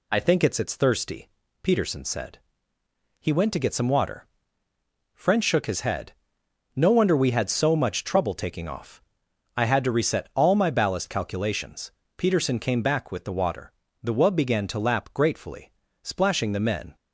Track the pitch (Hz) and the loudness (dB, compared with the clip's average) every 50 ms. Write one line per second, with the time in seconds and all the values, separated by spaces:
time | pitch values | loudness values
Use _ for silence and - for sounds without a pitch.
0 | _ _ 110 104 - - 180 175 - 139 - - 104 - - _ 143 131 113 - | _ _ -2 0 2 2 4 4 4 2 2 0 -4 -4 0 _ 2 2 2 2
1 | - - - - - _ _ _ _ _ _ _ - - 180 104 80 - - 73 | -2 -8 -10 -12 -14 _ _ _ _ _ _ _ -2 0 0 0 0 -4 -6 -8
2 | 69 - - 73 65 - - - _ _ _ _ _ _ _ _ _ _ _ _ | -8 -8 -8 -8 -8 -10 -14 -20 _ _ _ _ _ _ _ _ _ _ _ _
3 | _ _ _ _ _ 156 147 160 202 226 - 165 123 110 - - 123 123 135 139 | _ _ _ _ _ 0 0 2 0 0 0 0 -2 -2 -2 0 0 0 2 0
4 | 101 - - - - _ _ _ _ _ _ _ _ _ _ _ _ _ _ _ | 0 -2 -6 -14 -16 _ _ _ _ _ _ _ _ _ _ _ _ _ _ _
5 | _ _ _ _ - - 208 233 208 - - 147 - - 95 - - 123 95 69 | _ _ _ _ 0 2 2 2 2 2 0 0 0 -2 -6 -2 -2 -2 -2 -2
6 | 57 - _ _ _ _ _ _ _ _ _ _ _ _ _ 127 147 185 240 233 | -6 -12 _ _ _ _ _ _ _ _ _ _ _ _ _ 2 2 4 4 4
7 | 214 190 165 139 135 127 117 120 104 95 - - - 156 165 156 135 107 - - | 4 4 4 4 4 2 2 2 0 0 0 0 2 2 4 4 2 0 0 -4
8 | - - - 196 156 110 90 - - 90 - 87 82 80 67 - - - - - | -6 2 0 2 2 2 -4 -2 -4 -6 -6 -6 -8 -8 -8 -10 -12 -18 -20 -20
9 | _ _ _ _ _ _ _ _ _ _ _ 123 117 113 135 139 127 127 113 117 | _ _ _ _ _ _ _ _ _ _ _ -2 0 2 2 2 2 2 0 2
10 | 110 - - 98 - - _ 135 147 175 202 208 196 170 123 117 107 98 92 87 | 0 2 -2 -2 -4 -4 _ 2 2 4 4 4 2 2 2 2 0 2 0 -2
11 | - - - 98 90 - - 92 98 107 101 - - - - - - - _ _ | -6 -4 -4 -4 -4 -4 -4 -2 -2 -2 -2 -4 -8 -10 -14 -16 -16 -16 _ _
12 | _ _ _ - - 185 185 165 - - 127 110 - 135 123 120 107 135 147 143 | _ _ _ -2 0 2 2 2 0 0 -2 -2 0 0 -2 0 -2 -2 -6 -6
13 | - - 95 90 _ 104 92 90 92 87 78 62 - - _ _ _ _ _ _ | -6 -8 -10 -8 _ -6 -4 -2 -2 -2 -4 -6 -14 -20 _ _ _ _ _ _
14 | - 117 110 113 160 202 190 165 139 123 117 107 101 98 - 107 104 120 120 101 | -6 -4 0 2 2 2 2 0 0 0 0 -2 -2 -4 -4 -2 0 0 0 0
15 | - - _ - 143 165 123 - - - 67 - - _ _ _ _ _ _ _ | -4 -6 _ 0 0 0 0 -4 -10 -14 -14 -14 -16 _ _ _ _ _ _ _
16 | _ - - - 185 196 180 - 117 107 101 101 107 117 101 80 - - - _ | _ -14 -2 0 0 0 0 0 -2 -2 0 0 0 0 -2 -4 -6 -14 -18 _
17 | _ _ | _ _